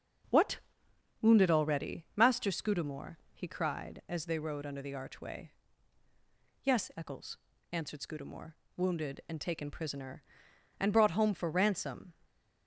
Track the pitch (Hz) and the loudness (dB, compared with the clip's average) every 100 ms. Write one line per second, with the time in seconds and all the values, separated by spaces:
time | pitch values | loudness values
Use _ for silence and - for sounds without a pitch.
0 | _ _ - 262 403 - _ _ _ _ | _ _ 4 4 4 -2 _ _ _ _
1 | _ _ 220 226 185 156 147 143 - 165 | _ _ 6 8 8 4 4 -2 -2 -8
2 | - - 240 247 202 - - 180 147 139 | -10 4 4 4 -4 -2 0 0 -2 -6
3 | - 165 _ - 170 - 160 139 - 165 | -10 -14 _ -12 -10 -4 -4 -4 -8 -12
4 | - 175 165 160 156 147 143 139 135 135 | -6 -6 -2 -4 -2 -4 -6 -6 -6 -8
5 | 139 - - - 156 _ _ _ _ _ | -8 -10 -10 -10 -12 _ _ _ _ _
6 | _ _ _ _ _ _ - 247 - - | _ _ _ _ _ _ 0 0 0 -10
7 | - 143 - - _ _ _ 170 151 143 | -8 -10 -10 -16 _ _ _ -6 -6 -10
8 | - 156 143 151 160 - _ - 185 170 | -8 -8 -8 -10 -12 -16 _ -2 0 0
9 | 147 139 - 160 - 165 147 - 156 139 | -2 -6 -8 -6 -4 -4 -6 -4 -6 -6
10 | 135 143 _ - - _ _ _ 202 208 | -8 -12 _ -20 -20 _ _ _ 2 6
11 | 208 170 214 196 170 170 208 196 143 123 | 6 4 2 2 0 2 2 0 -6 -8
12 | 180 - _ _ _ _ | -14 -20 _ _ _ _